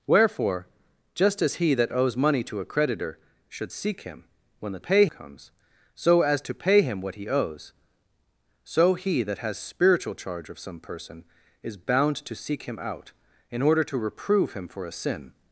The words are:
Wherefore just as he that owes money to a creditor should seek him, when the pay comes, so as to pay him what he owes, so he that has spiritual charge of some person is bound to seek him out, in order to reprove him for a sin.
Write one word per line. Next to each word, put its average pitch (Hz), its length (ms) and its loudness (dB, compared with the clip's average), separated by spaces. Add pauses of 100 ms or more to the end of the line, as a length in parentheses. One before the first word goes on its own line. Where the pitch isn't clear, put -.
Wherefore 135 600 2 (460)
just 196 280 0
as 156 140 0
he 165 180 2
that 117 180 2
owes 127 240 0
money 135 300 2
to 107 140 -6
a 92 60 -4
creditor 92 540 -2 (300)
should - 240 -10
seek - 300 -6
him, 80 240 -14 (340)
when 101 140 -6
the 92 60 -8
pay 202 300 4
comes, - 420 -14 (440)
so 170 280 6
as 147 200 2
to - 120 -6
pay 202 280 4
him 113 180 -2
what 95 140 -6
he 101 140 -10
owes, 98 440 -2 (920)
so 180 300 4
he 180 280 0
that 101 160 -4
has 107 200 -6
spiritual 175 560 2
charge 87 360 -8
of 87 80 -14
some 85 220 -10
person 82 440 -12 (380)
is 113 140 -8
bound 135 400 0
to - 180 -10
seek - 300 -6
him 117 140 -8
out, 87 340 -10 (380)
in 120 120 -4
order 156 200 4
to 147 140 -4
reprove 135 560 0
him 90 160 -8
for 92 160 -8
a 85 80 -8
sin. 76 400 -6 (200)